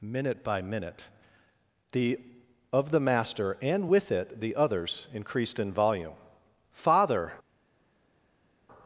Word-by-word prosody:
Minute 125 +4 -3
by 105 -4 -2
minute 105 +2 -7 0.9
the 125 0 +1 0.5
of 135 +3 +3
the 160 0 +4
Master, 120 -7 0
and 180 +6 0
with 200 0 +4
it 90 +4 -3
the 110 0 -4
others, 145 - 0
increased 110 +2 -3
in 100 -3 -2
volume. 105 -7 +1 0.6
"Father!" - - +3
115 Hz, 110 wpm, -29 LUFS, 105-135 Hz, 0.9 s, the